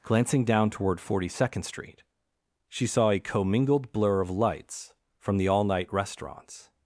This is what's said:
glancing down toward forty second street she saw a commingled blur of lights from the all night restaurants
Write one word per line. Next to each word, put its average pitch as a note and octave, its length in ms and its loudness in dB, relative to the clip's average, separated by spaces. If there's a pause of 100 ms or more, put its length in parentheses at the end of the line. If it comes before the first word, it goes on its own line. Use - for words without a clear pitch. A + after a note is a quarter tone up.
glancing A#2+ 400 2
down G#2+ 280 2
toward F#2+ 280 -2
forty F#2+ 280 -4
second F#2+ 360 -4
street - 400 -14 (640)
she - 200 -4
saw A2 240 4
a G2 80 2
commingled A#2+ 720 0
blur G2+ 300 2
of F#2 80 -2
lights F#2+ 640 -4 (260)
from G2+ 180 0
the F#2+ 100 2
all G2+ 180 4
night F#2 280 -2
restaurants - 800 -8 (140)